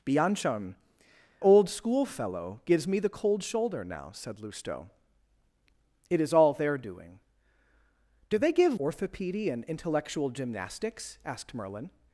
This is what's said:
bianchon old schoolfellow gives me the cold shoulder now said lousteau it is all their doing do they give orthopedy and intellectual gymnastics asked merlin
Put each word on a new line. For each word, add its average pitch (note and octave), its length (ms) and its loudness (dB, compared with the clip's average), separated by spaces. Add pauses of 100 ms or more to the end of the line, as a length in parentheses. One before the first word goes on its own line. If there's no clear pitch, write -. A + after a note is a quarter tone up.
bianchon C#3 680 0 (640)
old G3 300 10
schoolfellow G#2 960 -4
gives D#3+ 220 4
me F#3+ 120 0
the G3 100 -2
cold G#3 340 0
shoulder G#3+ 400 -4
now D#2+ 280 -10
said G2+ 280 -12
lousteau F#2+ 500 -10 (1200)
it F3 100 2
is D#3 140 0
all D#3 200 8
their D3 240 -2
doing F2+ 420 -14 (1080)
do G#3+ 80 2
they D4+ 140 4
give E4 280 4
orthopedy F3+ 720 -4
and A#2 160 -4
intellectual D3+ 640 -2
gymnastics A#2+ 960 -8
asked - 280 -10
merlin G#2+ 360 -8 (240)